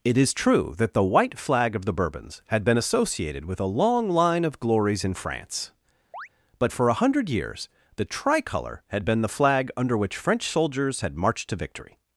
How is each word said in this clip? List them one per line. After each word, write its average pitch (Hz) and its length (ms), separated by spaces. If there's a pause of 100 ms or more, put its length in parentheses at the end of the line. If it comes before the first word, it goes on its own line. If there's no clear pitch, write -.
It 123 140
is 131 160
true 139 460
that 113 160
the 104 80
White 156 340
Flag 120 380
of 95 100
the 101 80
Bourbons 76 540
had 107 160
been 117 140
associated 92 680
with 92 140
a 95 160
long 226 340
line 170 340
of 156 160
glories 107 460
in 92 80
France, - 600 (880)
but 120 100
for 120 200
a 113 100
hundred 269 320
years 73 380 (280)
the - 100
Tricolor 71 800
had 101 180
been 113 160
the 110 140
flag 135 420
under 123 220
which 101 180
French 226 320
soldiers 139 540
had 73 160
marched 98 320
to 104 80
victory. - 420 (180)